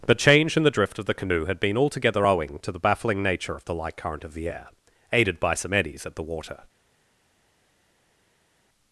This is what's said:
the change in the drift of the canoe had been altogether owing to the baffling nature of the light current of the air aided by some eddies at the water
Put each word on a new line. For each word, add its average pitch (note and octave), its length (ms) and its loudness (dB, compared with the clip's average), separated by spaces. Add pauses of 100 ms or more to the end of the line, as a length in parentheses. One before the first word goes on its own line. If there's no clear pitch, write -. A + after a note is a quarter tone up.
the A#2+ 80 6
change D3+ 420 6
in D#3+ 60 2
the D3 80 6
drift G2+ 260 0
of G#2 80 -8
the G#2 80 -2
canoe F2+ 320 -2
had F2+ 140 -4
been G2+ 180 0
altogether A#2+ 500 2
owing D#2 340 2
to - 120 -8
the E2+ 80 -12
baffling G#2 420 0
nature F#2 340 -2
of - 100 -16
the F2 100 -4
light D#2+ 220 -8
current D#2 260 -8
of D#2+ 100 -14
the E2 160 -6
air - 260 -8 (420)
aided G#2+ 280 2
by E2+ 140 0
some E2+ 180 -6
eddies E2+ 340 -2
at D#2+ 100 -12
the E2 80 -8
water D#2 400 -10 (2250)